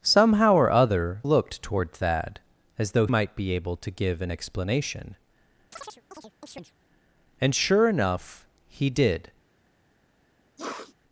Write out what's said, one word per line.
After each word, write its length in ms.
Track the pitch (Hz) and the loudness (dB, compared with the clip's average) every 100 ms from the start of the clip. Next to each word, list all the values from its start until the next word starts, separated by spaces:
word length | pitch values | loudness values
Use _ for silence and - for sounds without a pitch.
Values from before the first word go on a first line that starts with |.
Somehow 520 | - 202 226 214 220 | 4 4 6 4 4
or 160 | 190 123 | 4 4
other 500 | 117 127 95 85 98 139 | 4 4 2 -2 -4 2
looked 360 | 147 - - | 0 0 -12
toward 300 | - 101 85 | -6 -4 -4
Thad, 460 | - 90 80 - - _ _ _ - | -4 -2 -2 -4 -14 _ _ _ -8
as 140 | 107 | -2
though 140 | 120 107 | 0 2
might 300 | 117 104 - | 0 -2 -4
be 160 | 95 | -4
able 240 | 90 87 87 | -2 -4 -8
to 160 | - | -10
give 280 | 92 95 85 | -4 -4 -2
an 120 | 90 | -6
explanation. 880 | 85 - 101 92 131 - - - 101 _ _ _ _ _ - 494 254 _ 381 226 _ 294 269 269 _ _ _ _ _ _ _ | -8 -8 -6 -2 -2 -4 -10 -16 -18 _ _ _ _ _ -16 -16 -18 _ -20 -20 _ -18 -18 -18 _ _ _ _ _ _ _
And 140 | 131 135 | -2 -2
sure 320 | - 196 226 | 2 4 4
enough, 560 | 180 95 90 - - _ _ _ | 2 0 0 -6 -20 _ _ _
he 220 | - 139 | -4 -2
did. 420 | 123 120 80 - _ _ _ _ _ _ _ _ _ _ _ _ - - - - _ _ | 2 2 2 -6 _ _ _ _ _ _ _ _ _ _ _ _ -14 -12 -12 -16 _ _